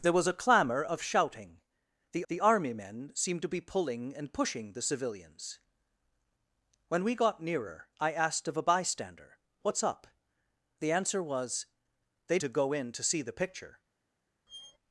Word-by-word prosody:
There 175 - +5
was 180 0 +4
a 180 - +3
clamor 245 -1 +5
of 165 -2 -3
shouting; 105 - 0 0.5
the 170 - -3
the 170 +2 -4
army 210 - +5
men 110 +6 -11
seemed 180 -3 0
to 180 - -2
be 180 - -2
pulling 135 -9 -3
and 145 -2 -9
pushing 115 - -2
the 120 - -10
civilians. 100 - -4 1.3
When 170 +3 +1
we 235 +3 +2
got 220 -8 +2
nearer, 165 0 -5
I 155 0 +1
asked 160 0 +1
of 160 - -4
a 160 - 0
bystander, 170 - 0 0.2
"What's - - 0
up?" - - -2 0.7
The 155 -1 0
answer 190 +3 +2
was: 130 -7 -3 0.6
"They 170 - +4
to 145 - -2
go 140 -1 +1
in 135 -5 -3
to - - -7
see 165 -4 +3
the 130 - -8
picture." 190 - -6
160 Hz, 160 wpm, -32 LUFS, 125-180 Hz, 1.3 s, There